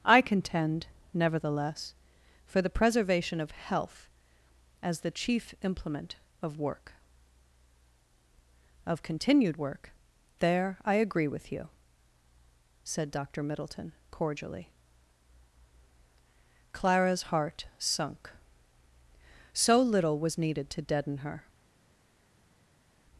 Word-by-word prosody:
I 235 +3 +11
contend, 165 -7 0 0.3
nevertheless, 155 - 0 0.5
for 190 - +3
the 185 -1 -1
preservation 195 -7 +3
of 155 -1 -4
health - - -5 0.7
as 170 -3 -3
the 170 - -3
chief 235 +6 -1
implement 175 -4 -5 0.3
of 160 -4 -6
work." 145 -2 -5 1.9
"Of 165 -3 -3
continued 185 - +4
work; 140 -1 -7 0.5
there 180 +2 +2
I 200 -2 +4
agree 195 -8 +2
with - - -8
you," - - -7 1.2
said 145 - -3
Doctor 145 +2 -5
Middleton, 150 +2 -7 0.2
cordially. 150 -3 -5 2.0
Clara's 185 -1 +3
heart 155 -1 -2
sunk; - - -1 1.2
so 235 +2 +7
little 190 -11 +3
was 160 0 -1
needed 155 -4 -2
to 165 - -6
deaden 145 -1 -2
her. 145 +1 -9
165 Hz, 95 wpm, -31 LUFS, 150-185 Hz, 2.0 s, I